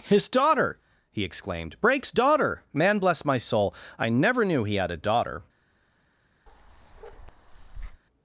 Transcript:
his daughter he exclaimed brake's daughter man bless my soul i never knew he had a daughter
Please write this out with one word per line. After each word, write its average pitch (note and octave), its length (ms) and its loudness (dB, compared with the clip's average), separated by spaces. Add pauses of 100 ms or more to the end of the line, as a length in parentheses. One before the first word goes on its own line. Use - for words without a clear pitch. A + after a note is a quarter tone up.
his G3+ 220 4
daughter B3+ 520 2 (320)
he G#2+ 120 -4
exclaimed E2 560 -6
brake's C4 300 0
daughter C4 640 0
man G3 260 2
bless F3+ 260 0
my C3+ 120 2
soul G#2 380 0 (240)
i A#2 100 0
never G#3 360 2
knew D#3+ 180 0
he G#2 140 -2
had F2+ 160 -2
a E2 40 -6
daughter G2 460 -2 (2750)